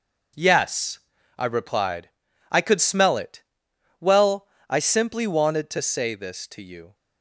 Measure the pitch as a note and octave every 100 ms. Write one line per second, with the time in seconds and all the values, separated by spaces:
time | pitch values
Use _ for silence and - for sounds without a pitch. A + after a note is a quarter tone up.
0 | _ _ _ - F3 E3+ G2 - - -
1 | _ _ _ - B2 A#2 A2+ A2+ G2 F2
2 | - _ _ _ _ E3+ F3 G3 - G3
3 | F#3+ A#2+ F2 - _ _ _ _ _ _
4 | E3+ G3 G3+ G3 _ _ _ C#3 - A3
5 | A3+ A3+ A3 D#3+ D3+ D#3 D3+ - - -
6 | A#2+ G#2 F#2+ F2+ - - F#2 F2 E2+ _
7 | _ _